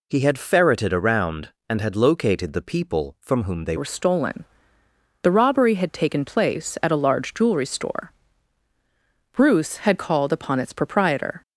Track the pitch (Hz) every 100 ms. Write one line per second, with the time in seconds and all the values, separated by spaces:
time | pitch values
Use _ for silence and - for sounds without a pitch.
0 | _ 143 139 139 - 180 175 117 98 87
1 | 104 113 87 80 - _ _ 110 107 101
2 | 123 165 117 90 87 85 - 175 175 80
3 | 71 _ - 131 101 87 80 80 139 -
4 | 180 180 131 - - _ _ _ _ _
5 | _ _ 175 196 254 269 240 202 180 -
6 | 156 151 139 - 170 - - - - 151
7 | 139 131 - - 233 170 131 - - -
8 | 175 _ _ _ _ _ _ _ _ _
9 | _ _ _ - 294 175 151 - 214 190
10 | - 156 143 160 - 131 139 - 156 -
11 | 185 135 - - _